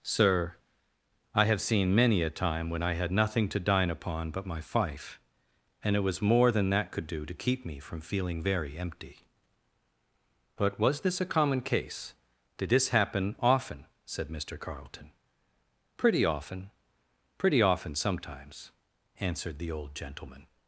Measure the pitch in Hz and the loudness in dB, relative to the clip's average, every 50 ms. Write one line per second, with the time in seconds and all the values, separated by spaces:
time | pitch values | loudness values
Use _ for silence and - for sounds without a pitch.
0 | _ - - - 107 98 92 90 85 87 - _ _ _ _ _ _ _ _ _ | _ -6 2 4 4 6 6 4 0 -2 -6 _ _ _ _ _ _ _ _ _
1 | _ _ _ _ _ _ - 107 107 107 110 95 - - 117 104 95 92 95 110 | _ _ _ _ _ _ 2 2 4 4 2 0 2 2 4 4 4 6 6 6
2 | 123 123 110 90 82 78 - - 95 85 80 82 82 82 85 82 85 87 85 85 | 6 6 4 4 2 0 0 0 0 0 0 0 -2 -2 -2 0 0 0 0 0
3 | 90 87 92 104 110 107 - 120 107 95 - 104 87 101 98 95 92 87 82 - | 0 0 2 2 2 2 2 0 0 0 -2 -2 2 2 2 4 2 0 -2 -4
4 | - 92 82 80 82 80 78 95 92 95 85 80 80 - - 117 98 80 71 71 | -4 -6 -4 -4 -4 -4 -4 -4 -4 -4 -6 -6 -6 0 0 0 0 0 -4 -8
5 | - - - - _ _ _ _ _ _ _ _ _ _ _ _ - 107 101 104 | -12 -14 -16 -20 _ _ _ _ _ _ _ _ _ _ _ _ -2 0 0 2
6 | 95 95 90 - 107 104 117 120 123 123 104 110 98 95 98 101 104 - - 101 | 0 0 -2 2 2 4 6 6 6 4 4 2 2 2 2 0 0 -2 -6 -8
7 | 82 78 85 78 76 76 87 - - 123 127 127 - 85 76 71 - - 87 80 | -6 -4 -6 -6 -6 -8 -10 -4 -2 -2 -2 -2 -4 -10 -10 -10 -10 -10 -10 -10
8 | 78 - 101 98 92 90 85 82 80 98 98 90 78 71 71 82 90 90 - _ | -6 -4 -4 -2 -2 -2 -4 -2 -2 0 0 0 -2 -4 -6 -6 -6 -6 -6 _
9 | - - - - _ _ _ _ _ _ _ _ _ _ _ _ _ _ _ _ | -14 -16 -16 -20 _ _ _ _ _ _ _ _ _ _ _ _ _ _ _ _
10 | _ _ _ _ _ _ _ _ _ _ _ - 104 101 - - 104 123 147 147 | _ _ _ _ _ _ _ _ _ _ _ 0 0 0 2 2 2 2 2 0
11 | - 185 180 - 185 180 - 160 151 143 135 127 123 - 127 98 67 - - - | -2 -4 -2 -2 -6 -2 2 2 2 2 2 0 0 0 -2 -2 -2 -4 -12 -14
12 | - - - _ _ _ _ _ _ _ _ - 98 87 117 131 127 - - 110 | -14 -16 -18 _ _ _ _ _ _ _ _ -8 0 2 2 2 2 4 2 2
13 | 101 - - 101 95 101 104 - 120 123 135 131 - - 82 69 69 _ _ _ | 2 2 0 -2 -2 -2 -4 0 2 2 2 2 0 -8 -12 -14 -14 _ _ _
14 | _ - - - 80 71 78 76 - - - - - - 76 67 73 71 - - | _ -10 -8 -8 -6 -6 -6 -8 -8 -8 -10 -10 -8 -10 -10 -10 -12 -16 -16 -18
15 | 76 76 _ _ _ _ _ _ _ _ _ _ _ _ _ _ _ _ _ - | -18 -20 _ _ _ _ _ _ _ _ _ _ _ _ _ _ _ _ _ 0
16 | - 240 190 147 104 85 76 73 71 - 98 95 95 101 _ _ _ _ _ _ | 2 2 4 4 2 2 2 0 -6 -8 -10 -10 -10 -14 _ _ _ _ _ _
17 | _ _ _ _ _ _ _ _ - 190 156 123 107 95 90 85 - 82 76 - | _ _ _ _ _ _ _ _ 0 4 6 6 6 6 6 2 0 -6 -6 -2
18 | - 104 92 85 - - 87 - 69 71 - - - - _ _ _ _ _ _ | -2 0 -2 -2 -4 -10 -12 -12 -14 -16 -18 -18 -20 -20 _ _ _ _ _ _
19 | _ _ _ - 101 90 85 - - 85 76 73 87 82 80 76 73 71 71 - | _ _ _ -6 -4 -4 -4 -4 -6 -8 -8 -6 -6 -6 -6 -6 -8 -8 -10 -10
20 | - 67 69 - - 65 65 - - _ _ _ _ | -10 -10 -10 -12 -12 -14 -14 -18 -20 _ _ _ _